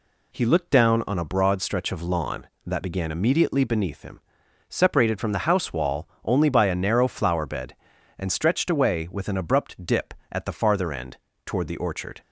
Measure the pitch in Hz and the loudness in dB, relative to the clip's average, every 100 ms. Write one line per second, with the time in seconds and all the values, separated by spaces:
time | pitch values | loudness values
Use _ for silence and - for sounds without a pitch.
0 | _ _ _ - 117 170 _ 127 117 113 | _ _ _ -2 2 2 _ 4 6 4
1 | - 95 82 95 95 98 - 95 - 85 | 0 -2 0 2 2 0 -2 -4 -4 -4
2 | 85 87 65 52 - _ - 87 92 87 | -2 0 -2 -6 -12 _ -6 -4 -2 -2
3 | 80 80 107 139 165 139 127 110 92 69 | -2 0 2 2 2 0 0 0 0 -4
4 | - - _ _ _ _ _ - 185 143 | -16 -16 _ _ _ _ _ 0 2 4
5 | 117 107 107 98 160 180 - 82 71 71 | 2 0 -2 -2 0 0 -2 -2 -2 -4
6 | - _ - 131 151 123 101 90 95 117 | -8 _ 0 2 4 4 2 2 2 2
7 | 127 - 98 85 73 67 64 - _ _ | 0 0 0 0 -2 -6 -8 -16 _ _
8 | _ - 95 - 156 175 - 156 123 85 | _ -8 -6 0 0 0 -2 2 2 0
9 | 82 98 92 98 85 135 - - 90 107 | -4 -6 -2 -2 0 0 0 -14 -2 -2
10 | - - _ - - - 107 101 87 67 | -2 -18 _ -6 -6 0 0 2 0 -4
11 | 64 - _ _ - 98 80 85 85 - | -8 -14 _ _ -6 -4 -4 -4 -4 -6
12 | - - _ | -10 -14 _